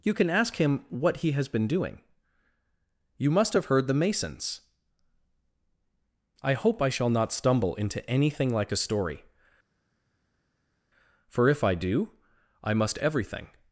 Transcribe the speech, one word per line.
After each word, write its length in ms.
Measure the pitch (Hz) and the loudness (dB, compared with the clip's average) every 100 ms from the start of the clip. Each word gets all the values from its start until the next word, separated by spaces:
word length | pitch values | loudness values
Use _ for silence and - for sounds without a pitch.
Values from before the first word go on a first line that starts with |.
You 100 | 208 | -2
can 160 | 214 175 | 0 2
ask 260 | 185 233 | 2 -2
him 300 | - 151 139 - | 0 0 0 -4
what 280 | 120 165 - | -2 -2 0
he 140 | 165 | -2
has 140 | 139 135 | -2 -2
been 200 | 113 110 | 0 0
doing: 340 | 180 85 50 _ _ _ _ _ _ _ _ _ _ _ _ | 0 -2 -8 _ _ _ _ _ _ _ _ _ _ _ _
you 120 | 139 | 2
must 240 | 170 226 | 2 4
have 120 | 202 | 0
heard 200 | - 135 | 2 2
the 180 | 135 135 | 2 0
masons!" 580 | 185 208 80 64 - - _ _ _ _ _ _ _ _ _ _ _ _ _ _ _ _ _ _ | 2 -2 -6 -8 -10 -10 _ _ _ _ _ _ _ _ _ _ _ _ _ _ _ _ _ _
"I 120 | 135 | -4
hope 280 | 131 226 233 | 0 0 0
I 80 | 135 | -2
shall 220 | - 123 | 0 0
not 200 | 117 110 | 2 0
stumble 440 | - 131 127 113 | 0 2 2 2
into 280 | - 104 107 - | -2 -4 -6 -2
anything 420 | 127 151 143 131 | 0 0 0 -2
like 200 | 113 104 | 0 -2
a 120 | - | -2
story, 400 | - 104 87 71 - _ _ _ _ _ _ _ _ _ _ _ _ _ _ _ _ _ _ _ _ | -2 -2 -2 -6 -16 _ _ _ _ _ _ _ _ _ _ _ _ _ _ _ _ _ _ _ _
for 180 | - 123 | 2 2
if 160 | 147 | 4
I 100 | 104 | 0
do 380 | 90 92 117 214 _ _ _ _ _ | 0 0 -2 -4 _ _ _ _ _
I 120 | 110 | -2
must 280 | 110 107 - | 0 0 0
everything!" 500 | 156 156 98 - - _ _ | -2 -2 -4 -10 -14 _ _